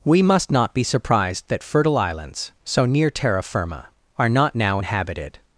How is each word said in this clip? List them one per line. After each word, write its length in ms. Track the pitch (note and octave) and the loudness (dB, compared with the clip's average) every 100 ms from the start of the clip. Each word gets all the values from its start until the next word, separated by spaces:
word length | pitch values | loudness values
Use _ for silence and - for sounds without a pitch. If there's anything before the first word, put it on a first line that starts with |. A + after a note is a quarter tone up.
We 200 | C#3+ F3 | 4 4
must 260 | F#3+ F#3+ - | 6 2 2
not 240 | C3+ A#2 | 0 2
be 100 | C3 | -2
surprised 600 | A#2+ C3 - A#2 F#2 F#2 _ | -2 -2 2 0 0 -4 _
that 140 | A#2 | -6
fertile 360 | - D3+ D3+ C3+ | 0 0 2 0
islands, 540 | F#2 D#2+ D2+ - - _ | -2 -4 -10 -12 -14 _
so 220 | - - B2 | -4 0 2
near 240 | C#3 D#3 | 2 0
Terra 340 | - B2+ F#2+ | -2 -2 -2
Firma, 440 | - G#2+ E2+ - - _ _ - | -2 -6 -6 -10 -16 _ _ -2
are 120 | A#2 | 2
not 260 | B2+ D3 A#2 | 2 0 0
now 240 | G#2 | 0
inhabited. 640 | G2 G2 G2 E2+ D#2 C#2+ - _ | 0 -2 -4 -4 -8 -12 -16 _